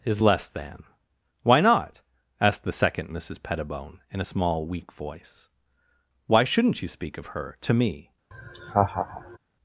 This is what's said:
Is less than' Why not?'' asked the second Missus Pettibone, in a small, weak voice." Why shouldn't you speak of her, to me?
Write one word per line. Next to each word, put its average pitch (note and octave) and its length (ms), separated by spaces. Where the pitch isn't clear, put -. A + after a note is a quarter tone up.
Is G#2+ 200
less G2+ 260
than' - 360
Why B2 160
not?'' F#3 420
asked G#2 240
the F2+ 80
second - 380
Missus E2 280
Pettibone, D2 600
in F#2+ 120
a F2 40
small, E2+ 440
weak E2+ 240
voice." - 580
Why A2+ 160
shouldn't A3+ 400
you F#2 40
speak - 300
of - 160
her, D2 280
to - 120
me? G#2+ 380